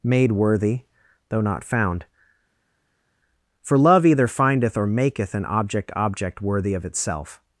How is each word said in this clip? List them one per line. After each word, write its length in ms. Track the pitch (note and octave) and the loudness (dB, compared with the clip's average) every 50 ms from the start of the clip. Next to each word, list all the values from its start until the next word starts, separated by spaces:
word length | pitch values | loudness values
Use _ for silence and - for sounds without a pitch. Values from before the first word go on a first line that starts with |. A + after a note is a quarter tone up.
| - | 0
Made 280 | A#2+ B2+ B2+ C3 A#2+ | 2 2 4 4 2
worthy, 520 | G#2+ G2 G#2+ G#2+ A2 G2+ G#2 G#2 A#2 B2 - _ _ _ _ _ _ _ _ _ | 2 2 2 2 2 2 2 0 -2 -2 -8 _ _ _ _ _ _ _ _ _
though 120 | A2+ A2 | -2 -2
not 220 | A2 G#2 F#2+ - - | 0 0 -2 -4 -6
found, 420 | - - A#2 G#2+ F#2 F2 F2 - _ _ _ _ _ _ _ _ _ _ _ _ _ _ _ _ _ _ _ _ _ _ _ _ _ _ _ _ _ _ _ | -4 -2 -2 0 0 -2 -4 -8 _ _ _ _ _ _ _ _ _ _ _ _ _ _ _ _ _ _ _ _ _ _ _ _ _ _ _ _ _ _ _
for 160 | _ - C#3+ C#3 | _ 0 2 4
Love 260 | C#3+ E3 F#3 F#3 E3 | 6 6 6 6 6
either 240 | E3 D#3 C3+ B2+ A2+ | 4 4 4 2 0
findeth 480 | - - C3+ C3+ C#3 C3 A#2+ A2+ - | 0 0 0 0 2 0 0 -2 -2
or 100 | A2 G#2 | -2 -2
maketh 480 | G#2 G#2+ A#2+ C3 C#3 - - G#2 - - | 0 0 0 0 -2 -2 -4 -6 -4 -4
an 120 | G#2 F#2+ | -6 -6
object 440 | A#1+ F#2+ A2 G#2+ G#2 - G#2 F#2+ - - | -2 -2 -4 -4 -2 -4 -6 -6 -6 -6
object 460 | G2 G#2 G#2+ G2 - G2 F2+ - - | -4 -4 -4 -4 -4 -8 -8 -8 -6
worthy 320 | G#2 G2+ G2+ G2+ F#2 G2+ G2 | -4 -2 -2 -2 -2 -2 -4
of 100 | F2+ E2+ | -4 -6
itself. 560 | F2+ - - - - E2 D2+ D2 - - _ _ _ _ _ | -8 -8 -6 -6 -6 -6 -8 -10 -14 -18 _ _ _ _ _